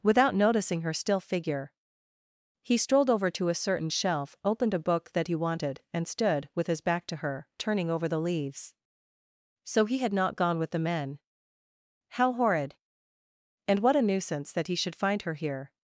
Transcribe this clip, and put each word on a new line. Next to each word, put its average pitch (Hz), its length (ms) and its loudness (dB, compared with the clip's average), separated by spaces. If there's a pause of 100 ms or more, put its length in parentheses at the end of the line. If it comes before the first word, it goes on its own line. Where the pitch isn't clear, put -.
Without 233 300 4
noticing 202 480 2
her 160 140 -4
still 196 240 0
figure, 151 540 -4 (880)
he 240 140 2
strolled 269 320 4
over 196 220 2
to 175 180 -2
a 170 60 0
certain 160 340 -2
shelf, 151 540 -2
opened 214 300 0
a 180 60 0
book 170 340 -2
that 165 140 0
he 170 80 0
wanted, 160 460 -4 (120)
and 170 140 -2
stood, 170 460 0
with 170 140 -2
his 165 140 -2
back 170 260 -2
to 160 100 -8
her, 143 300 -6 (100)
turning 196 320 -2
over 165 180 -2
the 156 140 -2
leaves. 160 520 -4 (920)
So 214 220 2
he 233 140 -2
had 233 140 0
not 190 220 0
gone 175 240 0
with 160 120 -2
the 165 80 -2
men. 160 400 -4 (920)
How 254 240 2
horrid! 185 420 0 (920)
And 202 120 4
what 247 160 4
a 285 60 4
nuisance 190 500 0
that 165 160 -2
he 180 80 0
should 170 200 -4
find 202 280 0
her 160 120 -4
here! 143 360 -6 (240)